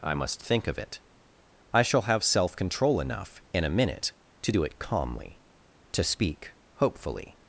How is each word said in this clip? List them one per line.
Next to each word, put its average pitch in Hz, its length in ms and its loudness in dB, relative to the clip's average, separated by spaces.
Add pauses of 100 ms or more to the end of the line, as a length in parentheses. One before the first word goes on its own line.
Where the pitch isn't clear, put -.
"I 78 120 0
must 69 280 -2
think 117 260 0
of 82 100 -4
it. - 240 -10 (720)
I 117 100 6
shall 120 200 4
have 110 200 2
self 90 320 2
control 110 440 2
enough 104 420 -6 (120)
in 87 100 2
a 76 60 2
minute - 420 0 (300)
to - 100 -2
do 98 140 2
it - 140 -6
calmly 62 600 -4 (520)
to 87 120 0
speak - 500 -4 (200)
hopefully. - 640 -4 (100)